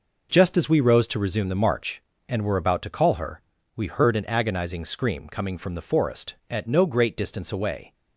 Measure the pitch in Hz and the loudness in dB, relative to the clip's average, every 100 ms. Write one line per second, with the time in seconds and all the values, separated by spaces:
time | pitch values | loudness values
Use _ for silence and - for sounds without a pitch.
0 | _ _ _ 170 185 185 147 156 120 117 | _ _ _ 4 6 4 2 4 6 6
1 | 117 110 101 104 95 92 107 67 - - | 4 -2 -2 0 -2 2 2 0 -6 -12
2 | _ _ - 123 104 95 87 90 - - | _ _ -6 -4 0 0 0 -2 -4 0
3 | 165 90 80 80 _ _ _ - 98 - | 0 0 -6 -10 _ _ _ -8 -6 2
4 | 120 107 - 113 110 92 87 85 80 - | 2 2 -2 -2 0 -2 -4 -6 -6 -4
5 | 131 73 73 - 98 90 95 87 - 160 | -2 -4 -8 -6 -6 -6 -6 -8 -2 0
6 | 80 62 - - _ 117 110 147 190 120 | 0 -4 -10 -12 _ -8 0 2 2 2
7 | 117 - 98 - 87 98 101 65 - _ | 2 0 -4 -4 -6 -2 -4 -4 -12 _
8 | _ | _